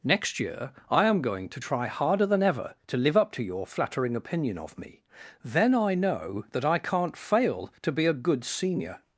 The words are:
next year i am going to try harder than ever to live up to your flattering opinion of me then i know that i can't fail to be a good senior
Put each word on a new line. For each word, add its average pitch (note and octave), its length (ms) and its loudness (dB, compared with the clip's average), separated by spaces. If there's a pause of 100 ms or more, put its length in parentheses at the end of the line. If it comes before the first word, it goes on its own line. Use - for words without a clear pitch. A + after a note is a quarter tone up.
next F3+ 360 -2
year A#2 320 -6 (180)
i E3 160 6
am G#3+ 160 4
going G2 280 -2
to - 100 -10
try B2 300 -2
harder F#3+ 380 0
than G3 160 2
ever F3+ 340 0 (120)
to C3+ 100 -2
live C#3+ 200 4
up G#3+ 160 4
to B2+ 100 -4
your F#2 240 -4
flattering B2+ 480 -2
opinion A#2+ 420 -2
of D#2 220 -10
me - 240 -16 (400)
then F3+ 320 2
i G#3 200 2
know G#2+ 560 -2
that B2+ 120 -2
i D#3+ 160 2
can't F3+ 380 -2
fail D3 640 0
to E3 100 0
be D#3 140 0
a E3 80 4
good C3 320 0
senior F3 560 -4 (160)